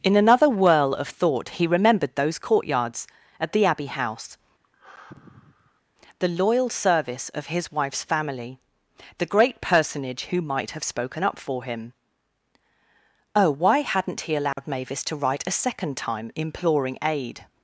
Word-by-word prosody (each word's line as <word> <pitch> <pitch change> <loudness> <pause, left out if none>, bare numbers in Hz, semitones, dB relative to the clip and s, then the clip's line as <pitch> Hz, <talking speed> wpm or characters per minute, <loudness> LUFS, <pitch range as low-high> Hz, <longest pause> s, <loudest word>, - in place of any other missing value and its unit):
In 195 +1 +4
another 235 +8 +8
whirl 165 - +5
of 140 - -5
thought 175 -2 -1
he 170 - 0
remembered 175 - +3
those 150 +4 -1
courtyards 435 0 0 0.3
at - - -4
the 210 -1 +4
Abbey 150 -5 +1
House, 115 -5 -6 1.8
the 180 - +1
loyal 215 +9 +2
service 155 - 0
of 150 - -8
his 170 0 -4
wife's 145 -2 -2
family, 135 -6 -4 0.6
the 175 - -2
great 225 +4 +3
personage 145 -7 +1
who 180 0 -2
might 135 -4 -4
have 155 - -7
spoken 125 +6 -4
up - - 0
for 130 -2 -6
him. 120 -1 -8 1.4
Oh, 200 -5 +5
why 165 - +3
hadn't 195 -10 -2
he 155 -3 -2
allowed 140 -1 -3
Mavis 135 -1 -5
to 160 - -3
write 140 -1 -1
a 180 - 0
second 190 - -3
time 115 -1 -5
imploring 155 -4 -1
aid? 145 -6 -3
155 Hz, 145 wpm, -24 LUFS, 135-185 Hz, 1.8 s, another